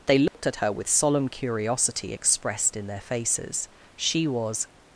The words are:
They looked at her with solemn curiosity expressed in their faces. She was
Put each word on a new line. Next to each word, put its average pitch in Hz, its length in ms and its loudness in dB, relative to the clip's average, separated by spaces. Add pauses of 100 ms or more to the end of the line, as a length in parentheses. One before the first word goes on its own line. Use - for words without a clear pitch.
They 139 120 6
looked - 300 2
at 131 100 -4
her 107 140 0
with 101 160 -4
solemn 147 420 4
curiosity 117 840 -2
expressed - 640 0
in 104 120 -6
their 101 140 -8
faces. - 680 -4 (280)
She 160 320 0
was 113 400 -2 (280)